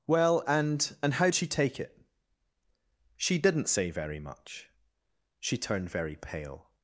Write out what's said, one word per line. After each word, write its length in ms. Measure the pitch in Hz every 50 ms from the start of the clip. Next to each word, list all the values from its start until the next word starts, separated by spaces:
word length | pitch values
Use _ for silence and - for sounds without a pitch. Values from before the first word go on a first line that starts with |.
| _
Well, 360 | - 160 165 165 170 170 156 -
and 480 | - 143 151 151 151 151 143 - - - _
and 120 | - 143 131
how 140 | - 180 185 175
she 120 | - 175
take 340 | 151 - - 143 131 - -
it?"" 200 | - - _ - _ _ _ _ _ _ _ _ _ _ _ _ _ _ _ _ _ _ _ _ _ _ _
She 220 | - - - 185 165
didn't 300 | 143 196 170 156 120 -
say 220 | - 104 92 87
very 300 | 80 87 78 76 76 76
much; 500 | 73 73 - _ _ - - - - _ _ _ _ _ _ _ _ _ _ _ _ _ _ _
she 180 | - - 135 -
turned 320 | - - 110 95 92 85
very 260 | - 90 82 78 76
pale. 540 | - - - - 80 76 71 69 69 _ _ _ _